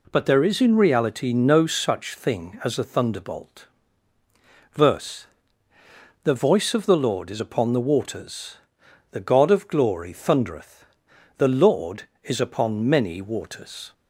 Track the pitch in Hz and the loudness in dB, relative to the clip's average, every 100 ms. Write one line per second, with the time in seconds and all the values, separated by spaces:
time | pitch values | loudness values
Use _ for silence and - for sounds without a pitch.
0 | _ 147 143 139 175 202 247 220 196 123 | _ -2 2 2 2 2 2 4 4 4
1 | 113 - 127 120 127 156 160 - - 110 | 0 -4 -2 0 4 4 2 -2 -2 -4
2 | - - - 101 82 101 131 113 113 135 | -6 -6 -6 -6 -10 -8 -6 -6 -4 -2
3 | 120 98 - 76 - - - _ _ _ | -2 -4 -10 -12 -14 -20 -20 _ _ _
4 | _ _ _ _ _ _ _ - 147 92 | _ _ _ _ _ _ _ 2 2 2
5 | - - - _ _ _ _ _ _ - | -8 -16 -20 _ _ _ _ _ _ -20
6 | - _ 160 127 139 196 - 226 202 170 | -20 _ -2 0 2 2 2 -2 2 2
7 | 127 95 87 104 110 - 117 123 123 143 | 2 -2 -6 -10 -4 -2 0 0 0 0
8 | - - - - - - _ _ _ _ | -2 -12 -14 -16 -16 -20 _ _ _ _
9 | _ 110 98 135 151 202 - 156 120 87 | _ -12 2 4 4 2 0 0 0 -2
10 | 87 - - 147 101 76 - - _ _ | -10 -8 0 0 0 -8 -18 -20 _ _
11 | _ _ _ - 135 131 196 87 82 107 | _ _ _ -2 0 4 2 2 -6 -10
12 | - _ - 120 120 - 117 107 117 156 | -16 _ -8 -4 -4 -2 -2 0 2 2
13 | 98 87 98 110 80 - - - - _ | 0 -8 -8 -8 -8 -18 -18 -18 -20 _